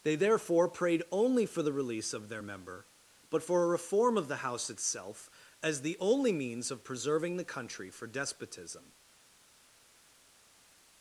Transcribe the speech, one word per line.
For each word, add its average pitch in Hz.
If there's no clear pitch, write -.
They 156
therefore 180
prayed 170
only 233
for -
the 147
release 120
of 107
their 110
member, 92
but 160
for 175
a 170
reform 208
of 151
the 135
House 123
itself," 104
as 156
the 160
only 240
means 123
of 120
preserving 151
the 175
country 107
for -
despotism." -